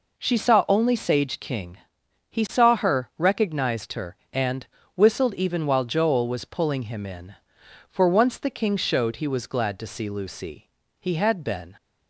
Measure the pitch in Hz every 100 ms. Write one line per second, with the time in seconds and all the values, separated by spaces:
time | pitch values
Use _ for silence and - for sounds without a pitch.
0 | _ _ - 233 - 214 - 202 240 247
1 | - 147 139 - - 117 87 90 _ _
2 | _ _ _ - 214 - 233 233 196 135
3 | 123 - 175 202 202 151 131 117 - 120
4 | 90 - _ 131 127 131 - _ _ -
5 | 214 220 254 - 185 170 147 131 123 151
6 | 160 127 120 123 - - 156 139 110 110
7 | 98 87 90 104 _ _ - - _ -
8 | 180 185 247 - 277 - 214 202 - 135
9 | 117 113 147 127 - 127 107 95 107 -
10 | 104 101 95 - 87 73 _ _ _ _
11 | 185 165 208 196 123 90 87 98 _ _